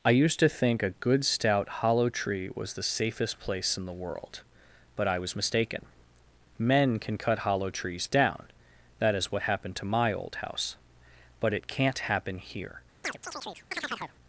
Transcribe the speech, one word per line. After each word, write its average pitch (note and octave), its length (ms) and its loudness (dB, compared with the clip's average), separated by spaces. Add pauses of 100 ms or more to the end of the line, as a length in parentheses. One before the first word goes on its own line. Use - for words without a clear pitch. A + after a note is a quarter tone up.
"I A#2 80 6
used C#3 280 6
to D#3 100 6
think A#2+ 320 2
a G2 80 0
good C3 340 2
stout G#2 460 2
hollow A#2 400 2
tree G2 460 -4
was G#2+ 180 -6
the - 80 -8
safest - 580 -2
place - 380 -4
in F#2+ 80 -6
the F2+ 80 -8
world, - 480 -8 (540)
but G2+ 120 0
I F2+ 120 2
was F2+ 160 -6
mistaken. - 500 -2 (720)
Men C3 400 4
can G#2+ 220 -4
cut A2 200 0
hollow G2 300 0
trees F2 380 -6
down. C3 400 2 (500)
That A2 160 4
is F#2+ 180 -2
what G2+ 120 -2
happened G2 320 -2
to - 100 -8
my A2+ 260 2
old - 300 -6
house. - 340 -6 (640)
But A2 140 2
it - 140 -4
can't C3+ 320 0
happen F#2+ 380 -2
here. - 440 -12 (1500)